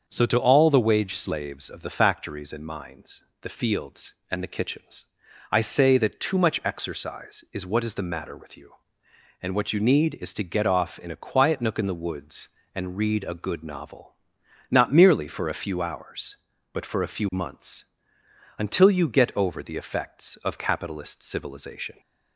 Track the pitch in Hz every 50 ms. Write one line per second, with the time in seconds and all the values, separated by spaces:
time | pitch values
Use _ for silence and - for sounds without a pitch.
0 | _ _ - - 120 113 - 120 123 123 131 147 160 160 143 131 107 113 107 107
1 | 104 92 - - - 98 82 76 73 71 71 69 - - - 85 82 85 - -
2 | 113 101 92 - - 85 76 73 73 - - 73 76 78 80 76 67 65 65 -
3 | - - - - _ _ _ _ - - - - 120 113 104 87 73 71 _ -
4 | - - _ _ _ _ 92 92 92 - - - 92 - - - _ _ - -
5 | - _ _ _ _ _ - - - _ - 113 113 - - - 135 135 131 123
6 | 110 104 - _ - - 196 185 180 160 - - - 101 - - - 95 85 -
7 | - 92 - - - - - - - _ - 104 90 90 101 120 117 113 - -
8 | 95 87 85 80 78 73 71 73 - _ - 78 71 - - _ _ _ _ _
9 | _ _ _ _ _ _ _ _ - 92 92 104 101 - - 104 104 120 135 147
10 | 160 160 139 - 92 - - - 98 85 - 104 104 101 92 92 87 85 - -
11 | - 87 80 _ - - - 131 131 156 156 - 120 113 107 - 101 98 90 85
12 | 82 85 80 71 69 76 - - - _ _ _ _ _ _ 98 92 92 90 98
13 | 107 107 107 104 90 85 87 82 - 95 87 76 80 78 71 69 73 - - -
14 | - - _ _ _ _ _ _ _ _ _ _ _ _ 127 131 123 - 143 160
15 | 185 190 151 90 76 76 - - 90 80 76 - - 101 92 90 87 85 78 67
16 | 73 - - - - - - _ _ _ _ _ _ _ _ 90 - - - 101
17 | 90 85 - - 110 98 - 92 87 69 - _ - - - - - _ _ _
18 | _ _ _ _ _ _ _ _ - - _ - 107 101 - - 185 208 190 180
19 | 175 135 - 135 123 - - 104 98 90 85 76 73 - 80 78 - - - 87
20 | 73 _ _ - - - - - - 98 - - - - 90 - 92 80 78 78
21 | 73 - - _ - - - 80 73 71 67 69 - 69 67 - - - - _
22 | _ _ _ _ _ _ _